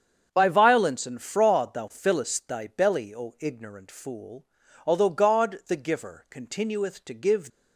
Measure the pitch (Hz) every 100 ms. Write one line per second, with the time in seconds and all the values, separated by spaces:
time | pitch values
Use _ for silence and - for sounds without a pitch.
0 | _ _ _ 185 190 170 226 247 180 127
1 | 131 123 - 196 220 170 117 120 110 -
2 | 190 170 113 - - 120 107 - 196 170
3 | 104 110 117 _ 151 120 110 101 95 -
4 | 135 113 101 123 _ _ _ - - 175
5 | 202 156 208 220 226 190 - 170 131 156
6 | 95 80 _ 143 120 - 220 214 196 -
7 | - 113 175 214 135 _ _